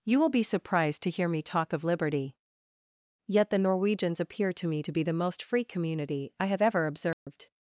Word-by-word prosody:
You 240 +4 +4
will 320 +1 +5
be 255 -5 +3
surprised 175 -8 +1
to 180 - +1
hear 175 +1 0
me 160 -2 -2
talk 165 +1 -1
of 165 - -2
liberty; 150 -5 -1 0.9
yet 210 +1 +3
the 200 - +3
Norwegians 190 -2 +1
appear 185 +3 -1
to 175 0 -4
me 155 -2 -1
to 150 - -4
be 165 - +1
the 170 - -1
most 175 +2 -2
free 245 0 0
community 155 -7 -4
I 190 - +1
have 195 +1 -1
ever 200 -7 +4
observed. 155 -1 -5
175 Hz, 205 wpm, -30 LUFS, 160-195 Hz, 0.9 s, will